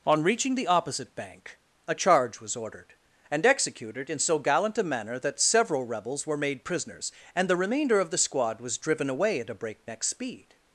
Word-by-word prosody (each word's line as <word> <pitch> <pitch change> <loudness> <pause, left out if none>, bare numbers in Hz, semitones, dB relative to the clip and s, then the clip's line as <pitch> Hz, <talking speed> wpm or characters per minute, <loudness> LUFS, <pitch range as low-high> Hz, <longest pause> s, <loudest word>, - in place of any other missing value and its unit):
On 155 0 +4
reaching 235 - +2
the 255 - -3
opposite 170 -7 0
bank, - - -14 0.3
a - - 0
charge 120 -1 +4
was 105 -2 -4
ordered, 110 -3 -12 0.4
and 150 +1 -1
executed 135 - +2
in 160 - -4
so 145 +3 +3
gallant 210 +10 +1
a - - +3
manner 120 - -5
that 140 +2 -4
several 225 - +4
Rebels 125 +4 -6
were 155 -1 -3
made 140 -4 -3
prisoners, - - -5 0.2
and 185 +2 +1
the 180 - +5
remainder 225 +3 +2
of 180 -2 -2
the 180 - -4
squad 115 -6 +1
was 120 -1 -3
driven 150 -2 -1
away 210 - 0
at 115 - -10
a - - -8
breakneck 110 +1 -11
speed. 250 -1 -4
145 Hz, 195 wpm, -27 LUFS, 120-190 Hz, 0.4 s, the